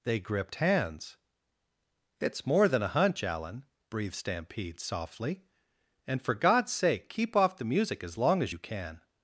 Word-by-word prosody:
They 115 -2 0
gripped 100 -1 -4
hands. 160 - 0 1.0
"It's - - -3
more 190 +9 +7
than - - +2
a - - -3
hunch, 190 - +3
Alan," 90 +7 -5 0.3
breathed 105 -4 -4
Stampede 85 -1 -7
softly. 85 - -5 0.6
"And 130 0 -3
for - - 0
God's 245 +8 +5
sake 185 -7 +1
keep 230 0 -2
off 185 -2 +5
the 120 - -6
music 200 - 0
as 85 -1 -9
long - - +4
as 85 - -2
you 85 0 -7
can!" 85 -5 -9
115 Hz, 160 wpm, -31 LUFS, -, 1.0 s, more